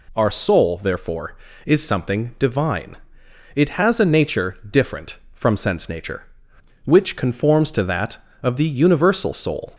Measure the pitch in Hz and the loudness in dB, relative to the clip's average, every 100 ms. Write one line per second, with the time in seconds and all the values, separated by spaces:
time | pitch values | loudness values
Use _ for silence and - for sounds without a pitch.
0 | - 113 107 - - 196 90 87 98 87 | -8 -2 0 0 2 4 4 0 -2 -4
1 | - 80 76 - - - - 151 - 98 | -4 -8 -8 -16 -20 -16 -2 0 0 -2
2 | - 101 120 - 131 127 156 92 - - | -2 -4 -4 -4 -2 -2 -2 -4 -8 -20
3 | - - - - - - 147 - 214 233 | -20 -20 -20 -20 -8 -2 -2 2 0 2
4 | 190 156 147 107 92 - 104 139 123 76 | 4 4 2 -2 -4 -8 0 0 0 -6
5 | 82 - - - 123 101 104 85 - 82 | -12 -16 -20 -4 -2 0 -2 -4 -6 -10
6 | - - - - _ _ _ _ - 175 | -10 -14 -16 -20 _ _ _ _ 4 4
7 | 196 - 127 120 147 156 156 - 92 87 | 4 -4 -4 0 2 2 2 -2 -2 -2
8 | 107 - _ _ 127 123 160 131 170 160 | -4 -8 _ _ -4 -2 -2 2 4 4
9 | 175 185 - - - 76 - | 2 2 -4 -6 -6 -6 -10